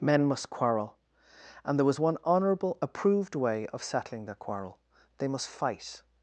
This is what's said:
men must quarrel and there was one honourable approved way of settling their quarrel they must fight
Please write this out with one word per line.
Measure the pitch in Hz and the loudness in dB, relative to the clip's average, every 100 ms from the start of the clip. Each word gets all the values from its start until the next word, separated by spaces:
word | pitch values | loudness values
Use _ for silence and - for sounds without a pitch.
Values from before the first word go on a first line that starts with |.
men | 143 147 | 4 4
must | 143 131 - | 4 0 -6
quarrel | - 123 113 107 _ _ _ _ - - - | 0 0 2 -2 _ _ _ _ -20 -20 -10
and | - 143 | -2 4
there | |
was | 139 139 | 4 4
one | 160 165 | 0 2
honourable | 165 180 196 190 185 - | 2 2 4 0 -2 -2
approved | - - 202 202 190 | -6 0 2 2 0
way | 151 123 110 107 | -2 0 0 -4
of | - | -10
settling | - 131 - 117 104 | -4 -4 -4 -10 -10
their | 101 | -10
quarrel | - 101 92 - _ _ _ _ | -8 -6 -8 -14 _ _ _ _
they | 135 | -4
must | 135 - | -4 -8
fight | - 139 104 - - _ _ | -4 -4 -4 -12 -18 _ _